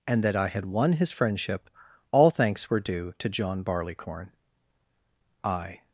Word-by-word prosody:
And 120 -3 +2
that 105 -1 +2
I 95 -1 +1
had 100 +1 -6
won 110 - +2
his 170 0 +2
friendship, 110 - -2 0.4
all 150 +4 +9
thanks 125 - +2
were 110 -2 +1
due 90 -3 -6
to 120 - -3
John 95 -3 -2
Barleycorn. 90 -3 -6 1.1
I 90 -2 -5
100 Hz, 150 wpm, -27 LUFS, 95-120 Hz, 1.1 s, all